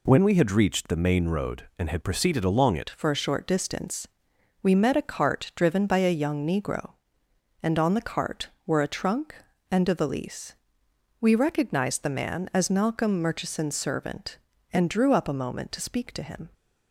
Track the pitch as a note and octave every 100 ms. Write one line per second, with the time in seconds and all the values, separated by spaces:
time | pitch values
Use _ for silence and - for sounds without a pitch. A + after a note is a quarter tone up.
0 | - C3+ G3 F#3 A#2 G2+ G2+ - - E2
1 | F2 F#2 E2 D#2+ B1 B1 - - E2+ E2+
2 | - - F#3 C#3 F#2 G#2 C#3 D#2 - -
3 | D#3 C#3+ - C#3+ - F#3 - - - -
4 | - _ _ _ _ _ G3 F#3+ A3+ D4
5 | - - C#3+ - - - E3+ F#3 G3+ F#3
6 | F#3 D#3+ D3 D3 D3 G3 G3+ - - _
7 | _ _ _ _ _ _ D#3+ D#3+ D#3+ G#3+
8 | - - - - - _ - D#3 C#3+ -
9 | F#3 A#3 D#4 - _ _ _ F#3+ F3+ F3
10 | D3 - - - - _ _ _ _ _
11 | _ _ A3+ A3 D4 - A#3+ C#3+ B2+ -
12 | D3 C3 - E3 F#3 F#3 - F#3+ A3 A3+
13 | A3 F#3 E3 D#3 E3+ - D3+ - D3+ -
14 | - - - - _ _ _ F3+ F3 G3+
15 | C#4 G#3+ D#3+ C#3 B2+ - C3 - - -
16 | - - D3 - D#3+ _ _ _ _